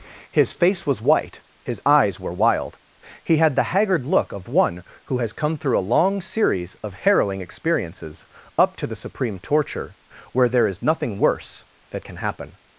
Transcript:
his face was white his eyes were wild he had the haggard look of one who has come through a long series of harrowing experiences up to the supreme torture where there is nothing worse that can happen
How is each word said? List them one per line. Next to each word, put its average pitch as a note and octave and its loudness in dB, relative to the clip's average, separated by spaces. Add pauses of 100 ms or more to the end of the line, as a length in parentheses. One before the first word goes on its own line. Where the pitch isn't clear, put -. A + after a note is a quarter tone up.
(300)
his C#3 4
face F3+ 0
was B2+ 0
white A2+ 0 (200)
his A#2+ -6
eyes C3+ 4
were F2 -4
wild F2+ 0 (440)
he E3 2
had D3+ 4
the B2+ 2
haggard F#3 0
look D3 0
of G2 -10
one A#2 0 (220)
who B2+ -2
has A#2+ -2
come D3+ -2
through C3 0
a G2 2
long E3 0
series G#2+ 0 (100)
of G2+ -8
harrowing A2 2
experiences F2+ -6 (300)
up F3+ 2
to C#3+ -4
the A2 -4
supreme G#2+ -4
torture G2+ -2 (360)
where B2+ 4
there A#2 4
is G2 -2
nothing B2 -2
worse A2 -2 (260)
that G2+ -6
can F#2 -12
happen E2+ -6 (240)